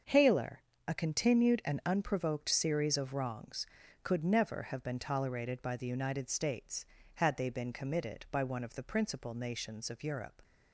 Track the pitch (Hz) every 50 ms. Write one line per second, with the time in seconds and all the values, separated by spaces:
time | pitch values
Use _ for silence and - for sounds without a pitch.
0 | _ - - 285 285 262 196 135 113 - - - _ _ _ _ _ - - -
1 | - 160 151 - - 233 247 233 233 240 - - _ 156 143 - _ 175 185 202
2 | 202 - 208 180 175 160 151 147 _ - - - - 160 151 151 147 151 143 143
3 | 135 127 135 139 131 120 110 110 - - - - - - - - - - - _
4 | _ - 185 165 151 175 208 226 208 - - - 117 - - 131 - 127 123 123
5 | - - 143 135 135 131 127 120 120 123 127 127 - 127 123 120 127 123 123 127
6 | 135 135 135 135 131 - - - - 151 123 - - - - - - _ - -
7 | - - - - 170 156 139 - 127 127 117 127 120 123 117 - 135 135 151 170
8 | 120 110 104 - - - - 139 135 127 131 123 123 113 - - 127 - - 220
9 | 220 - - 131 - 120 117 120 123 120 120 - - - 110 107 110 - 117 -
10 | - 151 147 127 107 - _ - - _ _ _ _ _